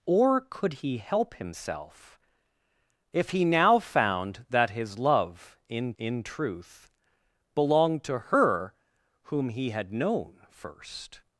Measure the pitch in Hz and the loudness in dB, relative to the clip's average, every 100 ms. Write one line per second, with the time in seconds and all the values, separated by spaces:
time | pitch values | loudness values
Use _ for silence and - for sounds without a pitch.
0 | - 185 262 262 - - 190 143 143 123 | 2 4 4 2 -2 -4 -4 -2 -4 -6
1 | - 208 240 - 90 85 - 76 76 - | -2 -2 -2 -6 -10 -8 -8 -8 -10 -20
2 | - - _ _ _ _ _ _ _ _ | -20 -20 _ _ _ _ _ _ _ _
3 | _ - 180 185 170 165 185 233 - 147 | _ -4 -2 0 2 6 6 4 4 2
4 | 107 92 95 98 - 123 117 110 110 101 | 2 0 -4 -10 -2 0 2 0 -6 -2
5 | 135 131 87 85 - _ _ 117 123 110 | 2 2 0 -8 -20 _ _ -6 -6 -6
6 | 113 120 107 - 143 87 - - - _ | -6 -6 -8 -6 -6 -6 -12 -20 -20 _
7 | _ _ _ _ _ - 147 151 165 160 | _ _ _ _ _ -2 2 4 4 0
8 | - 127 - 277 208 90 92 _ _ _ | -4 -8 0 2 4 2 -4 _ _ _
9 | _ _ - 147 131 113 127 110 95 110 | _ _ -6 -4 -4 -4 -4 -4 -6 -4
10 | 170 214 78 - _ - 80 73 - - | -2 -4 -6 -18 _ -16 -16 -16 -18 -18
11 | - - _ | -18 -20 _